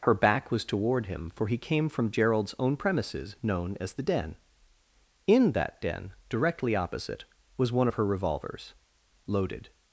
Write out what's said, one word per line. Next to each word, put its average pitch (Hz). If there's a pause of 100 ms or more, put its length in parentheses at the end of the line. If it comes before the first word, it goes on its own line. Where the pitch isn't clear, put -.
Her 120
back 107
was 117
toward 113
him, 82
for -
he 117
came 156
from 120
Gerald's 110
own 131
premises 110
known 95
as 90
the 135
den. 110 (920)
In 220
that -
den, 92 (160)
directly 123
opposite, - (320)
was 123
one 123
of 117
her 110
revolvers, 92 (520)
loaded. 98 (220)